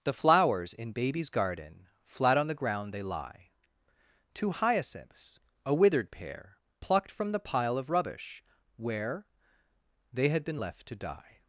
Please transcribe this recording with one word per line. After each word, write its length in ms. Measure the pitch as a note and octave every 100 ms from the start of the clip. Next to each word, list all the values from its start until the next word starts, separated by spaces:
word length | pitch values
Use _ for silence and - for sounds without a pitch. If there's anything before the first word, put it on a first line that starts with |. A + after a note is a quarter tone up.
The 100 | -
flowers 600 | C3 D#3 E3+ E3 F#2+ F2
in 220 | - A#2
baby's 340 | A2 B2+ D3+ D#3+
garden, 600 | - F#2+ F2 D2+ F2 F2+ _ _
Flat 320 | - B2+ C3+
on 100 | D3+
the 60 |
ground 400 | D3+ B2 G#2 G#2
they 80 | G2+
lie, 480 | G2 E2 C2+ - _ _ _ _ _ _ _ _ _
Two 180 | - G#3
hyacinths, 880 | - A3+ A3 - F#2 - - - - _ _ -
a 80 |
withered 360 | D3 G3 D3+ G2+
pair, 460 | - E2 - - _ _ _
Plucked 320 | - F#3+ -
from 220 | - G#3
the 80 | G#3
pile 400 | - C3 A#2+ B2+
of 100 | C3
rubbish, 540 | F3 B2+ - - - _ _ _ -
where 480 | A#2 G#2+ A2 E3+ - _ _ _ _ _ _ _ _
They 160 | A#2 C#3+
had 160 | D#3+
been 160 | D#3 D3+
left 280 | F#2+ - -
to 100 | G#2
die. 460 | E2+ D2+ - -